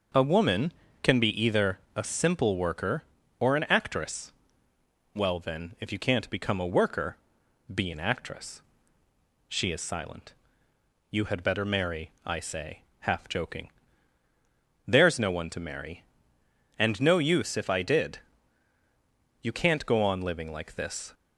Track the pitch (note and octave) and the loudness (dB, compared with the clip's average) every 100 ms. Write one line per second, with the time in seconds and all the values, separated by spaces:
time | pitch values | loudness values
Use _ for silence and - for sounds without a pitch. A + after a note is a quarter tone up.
0 | _ C3+ C3+ G3 D#3 F#2 D#3+ - - _ | _ 2 6 4 4 2 0 -4 -20 _
1 | - B2+ A2+ - A2+ G#2+ G2 F#2+ _ - | 4 4 4 2 2 4 2 -2 _ -8
2 | - - E3 F3+ A2+ F#2 F2 E2 F#2 D3 | -6 0 0 2 0 2 -2 -2 -4 -4
3 | - _ _ _ B2 C#3+ - G3+ - F2 | -6 _ _ _ 0 0 2 0 2 -6
4 | D2+ - - _ _ _ _ _ _ _ | -6 -8 -12 _ _ _ _ _ _ _
5 | _ G#2 G2 F2 - E2 E2+ - G#2 G2+ | _ -2 0 0 -4 -8 -8 -12 -10 -4
6 | - B2 - G2+ - G2 F2+ B2 A3 - | 0 0 0 -6 -2 -2 0 2 2 -2
7 | E2 - _ _ _ _ - F#2+ F2+ D#2 | -6 -8 _ _ _ _ -6 -4 -4 -2
8 | F2+ B2 - - - - _ _ _ _ | -2 -2 -4 -14 -14 -18 _ _ _ _
9 | _ _ _ _ _ - F#2+ D#2 - F2 | _ _ _ _ _ -2 -2 -2 -6 -8
10 | - - - _ _ _ _ _ _ _ | -8 -14 -20 _ _ _ _ _ _ _
11 | _ G#2+ G#2+ F#2+ F#2+ F#2+ G2+ G2 F2+ D#2+ | _ -2 -2 0 0 0 0 0 -2 -6
12 | D#2+ _ - E2+ - D#2+ D#2 - _ _ | -12 _ -6 -6 -6 -10 -10 -14 _ _
13 | - G#2+ - F#2 D#2+ - - _ _ _ | -2 -2 -2 -6 -6 -10 -14 _ _ _
14 | _ _ _ _ _ _ _ _ - B2 | _ _ _ _ _ _ _ _ 4 6
15 | F3 C3+ G2+ F2 E2+ - E2 C#2 D2+ E2+ | 6 4 0 0 -4 -8 -8 -10 -12 -14
16 | _ _ _ _ _ _ _ - A2 G#2 | _ _ _ _ _ _ _ -2 0 2
17 | C#3+ F3+ D3 E3+ - - G2 F#2 F2+ D3 | 4 4 4 0 0 -6 0 -2 2 0
18 | D2 - _ _ _ _ _ _ _ _ | 0 -10 _ _ _ _ _ _ _ _
19 | _ _ _ _ A#2 - F3 D3+ - A2+ | _ _ _ _ -6 0 2 2 2 2
20 | G2+ F#2+ F2+ E2+ D#2+ D#2 - - D2+ - | 4 2 -2 -4 -6 -10 -10 -8 -8 -8
21 | - - _ | -14 -18 _